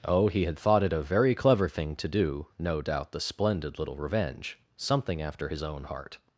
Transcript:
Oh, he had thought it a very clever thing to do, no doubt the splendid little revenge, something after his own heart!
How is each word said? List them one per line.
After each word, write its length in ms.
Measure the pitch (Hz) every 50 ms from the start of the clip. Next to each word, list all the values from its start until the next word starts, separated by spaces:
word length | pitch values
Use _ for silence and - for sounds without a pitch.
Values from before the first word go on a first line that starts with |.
| -
Oh, 220 | - 90 92 104
he 180 | 104 - 101 90
had 120 | 82 78
thought 260 | - - 107 107 104 98
it 100 | 90 82
a 80 | 80
very 340 | 73 73 92 104 127 131 120
clever 340 | - - 135 127 101 95 85
thing 260 | - - 78 76 76
to 100 | - -
do, 400 | 82 73 107 95 76 69 71 76 _ _
no 240 | - 82 87 80 76
doubt 300 | 69 - 76 69 69 _
the 80 | - -
splendid 580 | - - - - 101 107 104 85 76 73 71
little 200 | - 80 - 69
revenge, 600 | 71 76 73 98 110 95 67 62 50 - - - _ _ _ _
something 460 | - - - 139 139 120 - 87 80
after 280 | 78 76 - - 76
his 160 | 73 80 73
own 220 | 78 78 76 69 69
heart! 340 | - 69 67 71 - - - _ _ _